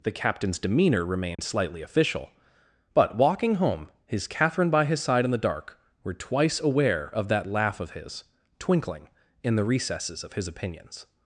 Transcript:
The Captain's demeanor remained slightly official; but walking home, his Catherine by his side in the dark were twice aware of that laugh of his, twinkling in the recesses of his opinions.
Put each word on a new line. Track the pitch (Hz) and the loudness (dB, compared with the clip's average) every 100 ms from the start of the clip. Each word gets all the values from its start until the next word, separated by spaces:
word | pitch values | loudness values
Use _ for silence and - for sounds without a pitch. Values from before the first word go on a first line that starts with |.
The | 113 | -6
Captain's | - 117 - 98 87 | -2 -2 0 -2 -2
demeanor | 92 120 190 104 | 0 4 4 2
remained | 87 92 90 87 | 0 -2 -4 -6
slightly | - 110 87 85 | -4 -2 -2 -4
official; | 76 156 156 - - _ _ _ _ _ _ | -2 0 2 -2 -8 _ _ _ _ _ _
but | - 110 | 2 4
walking | 107 139 190 233 | 4 4 4 0
home, | 196 170 82 76 _ _ | 2 2 0 -8 _ _
his | 107 | -6
Catherine | - - 160 170 175 | -4 0 0 2 2
by | 156 | 4
his | 147 156 | 2 0
side | - 123 | 2 2
in | 127 | 2
the | 120 104 | 0 -2
dark | 78 - - _ _ | -4 -10 -20 _ _
were | - | -10
twice | 90 - 131 160 - | -8 -4 0 0 2
aware | 156 135 135 82 73 | 2 4 2 2 -2
of | 113 98 | -4 0
that | 107 | 0
laugh | 92 107 107 - | 0 0 0 -2
of | 85 | -10
his, | 80 - - - _ _ _ | -10 -12 -16 -18 _ _ _
twinkling | - 180 120 78 76 _ _ _ | 0 2 0 -10 -14 _ _ _
in | 123 110 | 0 2
the | |
recesses | 104 127 - 90 - 85 | 2 0 0 -6 -8 -10
of | 90 | -8
his | - 98 | -6 -6
opinions. | - 95 82 - - - _ | -6 -8 -8 -16 -20 -20 _